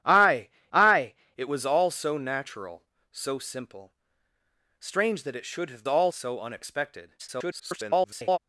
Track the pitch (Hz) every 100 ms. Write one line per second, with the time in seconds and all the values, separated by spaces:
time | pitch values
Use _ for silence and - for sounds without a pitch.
0 | - 190 196 131 - _ _ 170 214 190
1 | 117 _ _ - 127 143 135 151 180 -
2 | 151 147 131 135 135 110 95 85 _ _
3 | _ - 135 135 - 131 123 98 95 _
4 | _ _ _ _ _ _ _ _ - 185
5 | 226 196 143 123 - - 170 123 135 147
6 | 180 - 123 123 113 110 - 143 143 95
7 | 85 _ - 131 175 - - 233 107 175
8 | 185 - - 180